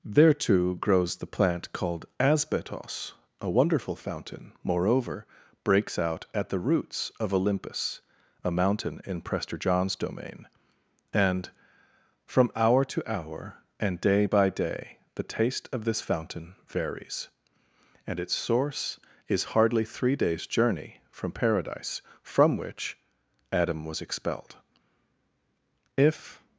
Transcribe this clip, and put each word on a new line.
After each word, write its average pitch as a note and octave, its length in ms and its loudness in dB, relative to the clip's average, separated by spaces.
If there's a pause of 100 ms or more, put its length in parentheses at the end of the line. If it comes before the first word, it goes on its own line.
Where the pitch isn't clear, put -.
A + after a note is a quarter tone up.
There C#3+ 300 6
too F2+ 440 2
grows F2+ 400 2
the - 100 -8
plant F2 460 0
called E2+ 340 -4 (120)
Asbetos." - 920 -2 (260)
A G2+ 100 -4
wonderful C3 460 2
fountain, - 580 -10 (100)
moreover, F#2+ 640 0 (360)
breaks G2+ 360 2
out E2 340 -2
at G2+ 160 -2
the F#2+ 100 0
roots C3 600 -2
of G2+ 140 0
Olympus, - 680 -2 (420)
a F2+ 80 0
mountain F2+ 540 0
in F2+ 160 -6
Prester - 380 -4
John's F#2 360 0
domain, - 520 -8 (680)
and F#2 380 2 (760)
"from B2 300 4
hour A#2 300 4
to - 220 -6
hour, F2 500 -6 (220)
and F#2+ 220 0
day G2+ 240 6
by G2 240 4
day, F2 520 -4 (160)
the - 60 -4
taste - 480 -2
of A2+ 140 -6
this A2 160 -2
fountain E2 560 -6 (100)
varies; - 600 -6 (800)
and E2+ 120 -4
its F2+ 160 -4
source - 680 -4 (280)
is - 260 -2
hardly A2+ 300 4
three C3 320 -2
days' E2+ 300 -2
journey G2+ 640 0
from - 200 -6
Paradise, - 720 -2 (220)
from D3 340 4
which - 420 -8 (540)
Adam E2 320 0
was D#2+ 160 -8
expelled. - 560 -8 (1400)
If - 420 2 (200)